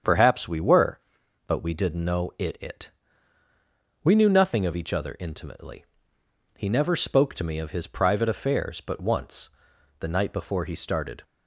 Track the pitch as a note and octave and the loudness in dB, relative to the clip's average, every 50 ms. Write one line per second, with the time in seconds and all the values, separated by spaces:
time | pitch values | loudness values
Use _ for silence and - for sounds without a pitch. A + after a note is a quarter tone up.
0 | _ - E2+ F2+ A2+ B2+ B2 - - - E2+ D#2+ E2+ A2+ F3 E3+ G#2+ - - _ | _ 2 6 6 6 6 6 2 -6 -4 -4 -2 2 4 4 4 4 2 -2 _
1 | _ _ _ _ _ _ _ _ _ - D#2+ C2+ - E2+ E2 D#2+ G2+ F2 D#2+ E2+ | _ _ _ _ _ _ _ _ _ -4 -4 -2 -2 -4 -2 0 -2 -2 0 -2
2 | E2 E2+ F2+ F2+ F2+ - _ - F#2 E2 - - - - - _ - - _ _ | -2 0 0 0 -2 -4 _ -4 -6 -6 -6 -8 -12 -14 -12 _ -14 -16 _ _
3 | _ _ _ _ _ _ _ _ _ _ _ _ _ _ _ _ _ _ _ _ | _ _ _ _ _ _ _ _ _ _ _ _ _ _ _ _ _ _ _ _
4 | _ D#3 G#3 A3 G#3+ G#3 F#3+ F#3+ F#3+ - - G#2+ F#2+ F2 D#2 F2 E2 - - E2 | _ 4 6 6 6 6 6 4 4 4 2 0 0 0 -2 -2 -4 -2 -4 -4
5 | D2 C#2+ - - F#2 E2 D2+ - - D2 G1+ G1+ - - A1+ - _ _ _ _ | -4 -6 -8 -8 -8 -8 -8 -10 -12 -14 -14 -14 -14 -14 -14 -16 _ _ _ _
6 | _ _ _ _ _ _ _ _ _ _ _ _ - G2 G#2+ C3+ D3 E3+ F3 - | _ _ _ _ _ _ _ _ _ _ _ _ -2 0 0 0 2 0 0 -2
7 | - - - C3+ D3 - - - E2+ D#2+ D#2 D#2 D#2+ D#2+ - - - - - - | -2 2 4 4 2 4 -2 -6 -6 -4 -4 -4 -6 -4 -6 -6 -8 -8 -2 0
8 | F#2+ F#2 G2+ G2+ A2+ A2+ G#2 - - C#3 C#3 A2 - - E2+ - - - F#2 - | 2 2 2 2 0 -2 -2 -2 -2 -2 -2 -2 -2 -4 -10 -12 -8 -8 -8 -4
9 | F2+ G#2 A2+ C#2+ C2 - - - - - _ _ _ _ _ _ _ _ _ _ | -2 -2 -2 -2 -4 -8 -12 -12 -12 -14 _ _ _ _ _ _ _ _ _ _
10 | - E2 E2 F#2 G#2 - - - - - G2+ F#2 E2 D2 E2 - - - F#2+ D#2+ | -8 -4 -2 -2 -2 -2 -4 -8 -6 -4 -4 -4 -4 -4 -6 -8 -4 -4 -4 -4
11 | D2+ C#2 A#1 - - _ _ _ _ | -4 -6 -12 -14 -18 _ _ _ _